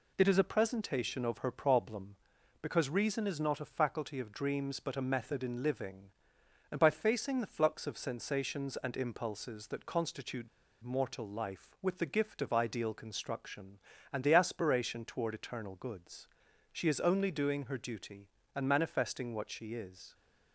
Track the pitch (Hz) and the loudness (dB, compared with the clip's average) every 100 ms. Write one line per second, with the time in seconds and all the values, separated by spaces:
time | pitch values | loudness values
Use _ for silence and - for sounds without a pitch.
0 | _ - 190 185 185 - 220 233 - 131 | _ 4 6 6 4 2 2 0 -2 -2
1 | 113 - 120 113 131 - 139 127 95 107 | -2 0 0 0 -4 0 4 4 4 -8
2 | 98 101 _ _ _ _ 156 170 139 170 | -8 -16 _ _ _ _ 0 2 2 2
3 | 214 226 208 151 151 143 147 - 151 - | 0 0 -2 0 0 -2 -6 2 2 2
4 | - 135 110 104 139 143 139 135 - 135 | -4 -6 -6 -2 0 0 -2 -4 -4 -2
5 | 131 131 - 139 123 120 143 127 98 95 | 0 0 -2 -4 -2 0 0 -2 -6 -10
6 | 98 _ _ _ _ _ _ - 156 - | -20 _ _ _ _ _ _ 6 6 6
7 | 220 233 - 262 214 - 156 - - - | 0 0 0 -2 -2 2 2 2 -8 -4
8 | - 123 - 139 135 143 135 - 127 123 | -4 -4 -2 -2 0 -2 -4 -4 -4 -2
9 | 120 110 113 104 - 107 - 135 - 170 | -4 -2 -4 -4 -8 -10 -8 -8 -2 -2
10 | 165 - - 123 117 _ _ _ 117 131 | -2 -6 -8 -8 -8 _ _ _ -4 -2
11 | 131 - 104 104 104 98 - _ 185 - | -2 -4 -6 -4 -4 -6 -14 _ -4 -2
12 | 151 214 214 - 131 117 117 117 113 107 | 0 0 -2 -4 0 2 2 0 -2 -4
13 | 113 - - 113 - - 95 101 - - | -8 -8 -6 -6 -6 -12 -14 -18 -20 -20
14 | - 139 143 165 180 - 165 127 123 120 | -6 0 8 8 6 0 2 2 0 -6
15 | 113 - 113 110 - 117 104 95 127 95 | -6 -4 -2 -4 -8 -6 -6 -8 -8 -8
16 | 87 - - _ _ _ _ - 165 147 | -12 -18 -20 _ _ _ _ 0 0 4
17 | 175 196 196 147 143 143 120 131 - 110 | 4 4 0 0 0 0 -4 -6 -6 -8
18 | - 101 101 _ _ 139 135 143 160 - | -10 -14 -16 _ _ -4 2 2 2 0
19 | 123 - 120 110 104 - 110 117 92 92 | -2 -2 -4 -4 -4 -6 -6 -6 -8 -14
20 | - - _ _ _ | -20 -20 _ _ _